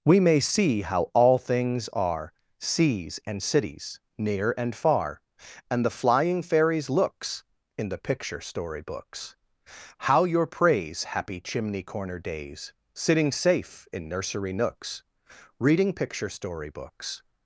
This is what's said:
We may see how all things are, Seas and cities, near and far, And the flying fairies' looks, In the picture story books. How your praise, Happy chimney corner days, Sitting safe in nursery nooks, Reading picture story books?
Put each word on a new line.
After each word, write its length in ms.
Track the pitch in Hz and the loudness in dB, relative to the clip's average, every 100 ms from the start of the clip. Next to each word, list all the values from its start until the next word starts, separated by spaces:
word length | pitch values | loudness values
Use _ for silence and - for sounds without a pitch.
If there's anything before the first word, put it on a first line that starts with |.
We 160 | 147 196 | 6 6
may 200 | 175 156 | 6 4
see 420 | - - 185 107 | 2 2 2 0
how 300 | 85 92 - | 0 -2 2
all 240 | 117 123 127 | 6 6 6
things 500 | - 123 123 123 104 | 2 0 0 -2 -4
are, 440 | - 90 80 80 _ _ _ | -2 -2 -2 -8 _ _ _
Seas 640 | - - 165 104 85 - - | -6 2 2 2 -4 -10 -8
and 160 | 101 | -6
cities, 560 | - 151 101 76 - - _ - | 0 0 0 -10 -14 -16 _ -6
near 380 | 107 101 107 123 | -2 0 -2 -2
and 180 | 120 | -4
far, 460 | 110 160 127 76 73 _ _ - - _ | 0 2 2 0 -8 _ _ -20 -20 _
And 160 | 123 | 0
the 80 | 117 | 0
flying 480 | - 123 123 170 180 | 2 4 4 2 -2
fairies' 480 | 170 160 160 160 139 | 0 2 2 0 0
looks, 540 | 143 185 _ - - _ _ _ - | 0 0 _ -10 -10 _ _ _ -6
In 120 | 104 | -6
the 100 | 90 | -6
picture 420 | - 131 - 78 | -4 -4 -4 -10
story 400 | - - 85 78 | -8 -8 -6 -8
books. 540 | 78 65 _ - - _ _ _ _ - - _ | -8 -10 _ -16 -16 _ _ _ _ -20 -20 _
How 240 | - 143 | 2 4
your 240 | 180 165 160 | 4 0 -2
praise, 560 | - 170 120 80 87 | 2 4 4 0 -8
Happy 360 | - 98 - 90 | -4 -4 -4 -10
chimney 440 | - 120 110 98 | -6 -4 -2 -6
corner 340 | 90 107 95 90 | -6 -8 -6 -6
days, 560 | 90 78 71 78 - _ _ | -6 -8 -10 -14 -16 _ _
Sitting 360 | - - 160 147 | -4 2 2 2
safe 560 | - 180 160 - - _ | 2 2 2 -2 -18 _
in 160 | 98 80 | -10 -6
nursery 440 | 90 95 107 95 | -6 -4 -4 -4
nooks, 500 | 95 117 - - - _ _ _ - - _ | -2 -2 -4 -14 -14 _ _ _ -20 -20 _
Reading 340 | 127 165 196 | 2 4 2
picture 360 | 180 147 - 101 | 0 -6 -4 -8
story 420 | - 95 82 76 | -6 -8 -8 -10
books? 500 | 73 67 _ - - _ _ | -10 -14 _ -14 -14 _ _